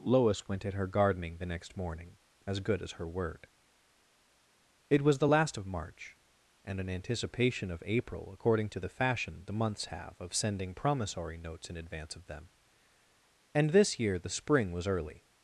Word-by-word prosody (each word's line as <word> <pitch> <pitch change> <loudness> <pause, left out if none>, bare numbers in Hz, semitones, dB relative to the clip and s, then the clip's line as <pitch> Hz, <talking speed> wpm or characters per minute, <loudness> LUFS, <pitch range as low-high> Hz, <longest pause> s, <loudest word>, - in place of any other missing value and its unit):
Lois 110 -6 +4
went 95 -1 -5
at 100 - -3
her 100 -1 -2
gardening 90 -4 +2
the 90 - -7
next 90 +2 -8
morning, 85 -1 -8 0.3
as 100 0 -2
good 95 - 0
as - - -8
her 85 - -8
word. 85 -1 -6 1.4
It 145 0 +6
was 150 -2 +6
the 150 - +5
last 150 -2 +5
of 100 - -8
March, 90 -4 -9 0.5
and 95 -1 -6
an 95 0 -5
anticipation 115 +3 -1
of 85 -1 -8
April, 110 -2 -2
according 110 +1 +2
to 95 - -7
the 90 - -5
fashion 110 -8 -1
the - - -9
months 110 -1 -1
have - - -11
of 90 +1 -11
sending 95 -4 0
promissory 100 - -2
notes 85 0 -11
in 85 - -9
advance 80 -1 -10
of 85 +3 -19
them; 80 +3 -14 1.0
and 150 +1 +5
this 200 -4 +7
year 100 -5 +1
the 90 +1 -9
spring 110 +1 +3
was 90 +3 -4
early. 90 -5 -3
95 Hz, 180 wpm, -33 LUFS, 85-115 Hz, 1.4 s, this